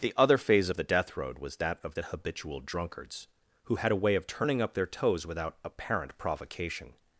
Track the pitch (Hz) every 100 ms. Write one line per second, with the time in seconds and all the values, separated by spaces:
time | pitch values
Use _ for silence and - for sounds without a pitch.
0 | 117 - 135 135 - 104 92 87 76 90
1 | 92 - 67 64 69 - 80 - - 90
2 | - 82 87 - 80 69 65 87 85 -
3 | 65 - - _ _ _ - 107 107 101
4 | 104 98 - - 151 131 110 - 92 -
5 | 123 87 82 82 80 - - - - 104
6 | 71 - 85 76 - - 85 - 64 64
7 | _